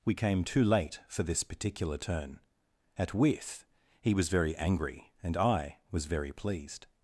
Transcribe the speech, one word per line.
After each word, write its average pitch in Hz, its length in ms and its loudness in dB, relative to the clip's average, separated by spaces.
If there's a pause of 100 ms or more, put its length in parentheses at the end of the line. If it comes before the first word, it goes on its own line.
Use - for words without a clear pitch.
We 107 120 4
came 98 280 2
too 131 200 2
late 92 440 2
for - 160 -4
this 82 200 0
particular 85 540 -4
turn, 73 420 -6 (580)
at 95 180 -2
with - 520 0 (360)
he 107 120 4
was 90 160 2
very 82 260 4
angry 80 560 -2 (100)
and 85 140 -2
I 85 420 0 (140)
was 78 140 -2
very 73 260 -4
pleased. 85 540 -8 (180)